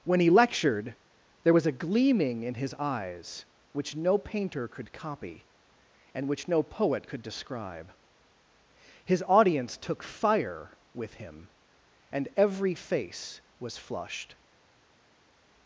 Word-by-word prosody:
When 180 +2 +3
he 170 -1 +6
lectured, 125 - +5 0.5
"there 165 - +7
was 165 -1 +6
a 155 - +2
gleaming 165 - +2
in 125 0 -5
his 135 +3 -5
eyes 120 -12 -6 0.3
which 145 +1 -6
no 180 +5 +3
painter 195 - -5
could 120 -5 -14
copy, 140 - -11 0.7
and 135 +1 -4
which 140 -1 -3
no 165 -3 +3
poet 210 +5 -2
could 140 -5 -10
describe. 105 - -10 1.1
His 185 0 +2
audience 185 - +5
took - - -6
fire - - -1 0.2
with 115 -1 -9
him, 85 -9 -17 0.6
and 140 0 -3
every 195 -2 +3
face - - -6 0.2
was - - -8
flushed." - - -9
145 Hz, 125 wpm, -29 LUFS, 120-185 Hz, 1.1 s, there